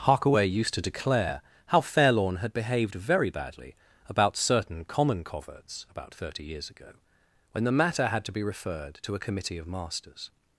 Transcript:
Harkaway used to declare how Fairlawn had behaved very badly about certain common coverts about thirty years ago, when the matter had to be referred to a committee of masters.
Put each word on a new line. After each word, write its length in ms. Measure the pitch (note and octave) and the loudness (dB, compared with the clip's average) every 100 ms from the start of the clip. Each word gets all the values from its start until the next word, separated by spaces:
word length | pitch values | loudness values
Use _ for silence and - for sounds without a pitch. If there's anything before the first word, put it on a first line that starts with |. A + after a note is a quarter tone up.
Harkaway 440 | - C3+ C#3 A2 G2 | 6 6 6 4 4
used 240 | G2 A2+ | 2 -2
to 80 | - | -2
declare 600 | F2+ - C3 B2+ F#2+ C3+ _ _ - | -4 -4 0 2 0 -4 _ _ 2
how 120 | F3 | 2
Fairlawn 580 | - - C#3 A#2 F#2+ F2+ | 4 4 6 6 2 -2
had 160 | A#2 | -4
behaved 420 | A#2 A2 B2 A2 | -6 -2 0 0
very 340 | F#2 G2+ F3+ A2 | -4 -2 0 0
badly 460 | D2 C2 - C2 _ _ _ - | -4 -10 -12 -20 _ _ _ -4
about 260 | - G#2 | 2 2
certain 480 | - - B2 - D#2+ | 2 2 2 2 -10
common 400 | E2 - D3 F#2+ | -6 0 2 0
coverts 600 | D#2+ D2+ D2+ C#2+ - - - | -6 -12 -12 -20 -14 -16 -12
about 220 | - C#2 | -14 -14
thirty 300 | - D#2+ D2+ | -10 -10 -10
years 280 | D2+ D#2 - | -10 -10 -12
ago, 220 | - - - _ _ _ _ _ | -16 -20 -20 _ _ _ _ _
when 140 | - | -2
the 60 | A#2+ | 2
matter 360 | C3+ E3+ D#3+ A#2+ | 2 2 2 0
had 180 | A2 | 0
to 60 | - | -4
be 100 | G#2+ | -4
referred 580 | G#2 G2 G2 E2 C#2+ - | -4 -6 -8 -6 -8 -10
to 120 | - | -6
a 60 | G2+ | -6
committee 380 | - F#2+ - E2+ | -4 -4 -4 -8
of 100 | D#2+ | -8
masters. 640 | F#2 E2 - - - - _ _ | -8 -6 -10 -12 -18 -18 _ _